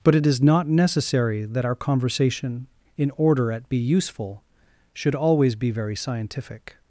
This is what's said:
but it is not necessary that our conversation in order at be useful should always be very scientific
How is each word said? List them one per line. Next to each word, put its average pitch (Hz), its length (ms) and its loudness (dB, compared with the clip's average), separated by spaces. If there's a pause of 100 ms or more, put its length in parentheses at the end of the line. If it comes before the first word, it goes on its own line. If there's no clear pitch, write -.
but 156 120 6
it 151 100 2
is 135 160 2
not 151 260 4
necessary 135 760 0
that 117 200 -4
our 123 100 -2
conversation 127 920 -2 (300)
in 143 200 0
order 139 340 2
at 113 180 -8
be 131 80 0
useful 120 640 -2 (500)
should 139 220 0
always 143 400 4
be 120 160 -2
very 107 240 -4
scientific 110 800 -10 (160)